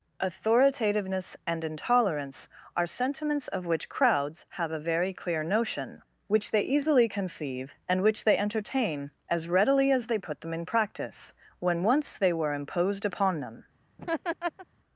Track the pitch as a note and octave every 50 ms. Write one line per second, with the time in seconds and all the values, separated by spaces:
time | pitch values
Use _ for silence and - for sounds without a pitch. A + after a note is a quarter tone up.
0 | _ _ _ _ F#3+ F#3 - - - A3 A3+ A#3+ C4+ C#4 C4+ - A#3 G#3 G#3 G#3+
1 | F#3+ F#3+ F#3+ F#3+ F3 - - - _ - E3+ E3 D#3+ D#3 D#3 D3+ - - A#3+ B3
2 | A#3 F#3 D#3 D3 C#3+ C#3 C3 - - - - - - - _ F3 F3 E3+ - -
3 | B3 C4+ C#4+ - D4+ D4 D4 D4 - - - F#3 F3+ E3+ E3 D#3+ - _ - -
4 | C#4 B3 F#3 C#3+ C#3+ D3 E3 - - _ - - F3 D#3 D#3+ D3+ D3+ E3 D#3+ E3
5 | F3+ F#3+ F3+ - - F3+ E3+ D#3 D#3 E3 G3 A3+ A3+ - - D3+ C3+ A#2+ D2+ D#2
6 | _ _ _ _ _ _ G3+ A3 - - - G#3+ - - C4 D4 C#4 D#4 D4 B3+
7 | A#3 G#3+ - G3+ F#3+ F3+ - - D#3 C#3 B2+ B2+ C3 C3 - _ _ - F#3 F#3
8 | F#3 G#3+ G#3+ - - G#3+ G3+ - G#3 G#3 - - G#3 - - C4+ B3 F3+ D3+ C#3+
9 | C#3+ C#3+ _ _ _ - F3 E3+ D#3+ E3+ F3 F#3 G#3 B3+ C#4 C4+ C4+ C4+ C4+ B3+
10 | A3+ - A#3 G#3 - - D3 _ - E3 E3 E3 E3+ - - A3+ G#3+ G#3+ _ -
11 | C3+ A2+ - - - - - _ _ - _ _ F3 F3+ E3+ E3+ F3 G#3 B3+ D4+
12 | D4 - - - G3 F#3 E3+ E3 D#3 D3+ D3 C#3+ C#3+ - - F3 F3 G3 G3+ G3
13 | G3 G3+ - - G3 F#3+ F3+ D#3 C3 A#2 A2+ - - _ _ _ _ _ _ -
14 | - F#4 - - _ F4+ E4 _ E4+ F4 _ - F#4 _ _ _ _ _ _